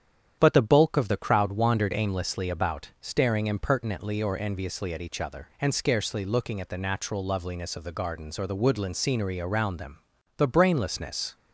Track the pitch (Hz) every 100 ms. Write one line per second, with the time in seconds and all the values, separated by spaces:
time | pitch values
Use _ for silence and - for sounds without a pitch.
0 | _ _ _ _ 160 143 110 147 160 -
1 | 104 101 - 110 101 101 117 113 104 -
2 | 104 92 90 - 90 85 90 78 - _
3 | - - 123 110 107 104 - 135 113 92
4 | 104 107 107 95 104 95 92 - 92 80
5 | 85 - 80 69 - _ 143 - - 113
6 | - 110 98 120 - 104 92 92 95 98
7 | - 101 95 95 90 87 85 90 82 87
8 | 87 82 78 78 95 98 123 107 95 87
9 | - 123 98 90 87 107 107 87 131 -
10 | _ _ _ - 143 156 185 160 95 -
11 | - - - - _